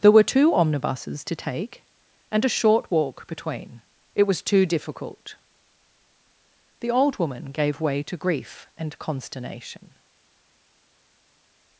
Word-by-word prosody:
There 210 - +11
were 220 0 +10
two 285 +8 +5
omnibuses 145 -3 0
to 170 -4 -4
take, 180 - -6 0.5
and 215 +4 +3
a 250 - +2
short 220 0 +4
walk 155 -7 -1
between. 160 -7 -8 0.3
It 205 - +6
was 195 -3 0
too 195 -2 +5
difficult! 165 -2 -6 1.4
The 235 0 -1
old 270 +3 +3
woman 135 -6 -4
gave 145 +1 -1
way 145 -2 0
to 175 - -7
grief 175 -4 -4
and 160 -2 -7
consternation. 135 -3 -9
165 Hz, 120 wpm, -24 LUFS, 145-210 Hz, 1.4 s, There